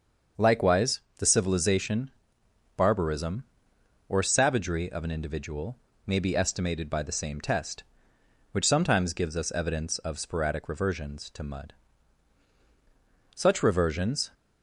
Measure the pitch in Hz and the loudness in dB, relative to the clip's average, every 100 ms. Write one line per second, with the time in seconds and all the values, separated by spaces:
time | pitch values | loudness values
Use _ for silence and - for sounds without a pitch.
0 | _ _ _ - 110 117 92 90 113 - | _ _ _ 2 4 6 6 6 4 -2
1 | _ - - 117 95 92 92 95 - 110 | _ -2 2 2 2 2 4 2 2 -2
2 | 131 _ _ _ _ _ _ - 95 98 | -4 _ _ _ _ _ _ 2 2 4
3 | 80 76 82 104 - _ _ _ _ _ | 0 -2 -4 -6 -10 _ _ _ _ _
4 | _ 95 95 - 139 127 90 82 87 82 | _ 0 2 2 4 2 0 -2 -4 -6
5 | 82 80 76 78 71 73 85 123 _ _ | -4 -4 -4 -6 -6 -8 -8 -12 _ _
6 | - 95 92 85 92 - 90 82 76 78 | -2 0 2 0 0 -2 -2 -2 -4 -4
7 | 76 - 73 73 - 101 - - _ _ | -4 -6 -6 -6 -2 -4 -4 -16 _ _
8 | _ _ _ _ _ 101 - 151 180 104 | _ _ _ _ _ -2 2 2 4 2
9 | 90 85 85 82 - 85 82 78 78 - | 0 -2 -2 -2 -4 -4 -2 -4 -4 -6
10 | 82 76 - 85 76 76 - 76 98 87 | -6 -8 -6 -2 -2 -2 -6 -2 -2 -2
11 | 73 73 - - 71 67 69 _ _ _ | -8 -10 -14 -10 -10 -10 -12 _ _ _
12 | _ _ _ _ _ _ _ _ _ _ | _ _ _ _ _ _ _ _ _ _
13 | _ _ _ - - - 117 90 82 76 | _ _ _ 2 2 6 2 4 2 2
14 | 95 147 - _ _ _ | -2 -2 -6 _ _ _